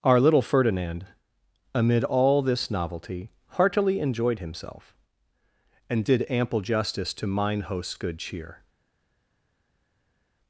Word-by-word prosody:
Our 125 -2 +7
little 150 +4 +6
Ferdinand 95 - 0 0.7
amid 115 0 +3
all 135 +2 +4
this 125 -3 -1
novelty 90 +1 -6 0.2
heartily 195 +1 +2
enjoyed 120 -4 -1
himself, 85 -2 -12 0.9
and 115 -2 0
did 130 +1 +3
ample 120 -4 -1
justice 100 -3 -2
to 105 - -6
mine 100 +1 -1
host's 90 -2 -6
good 85 -4 -6
cheer. 85 0 -10
110 Hz, 110 wpm, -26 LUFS, 90-130 Hz, 0.9 s, Our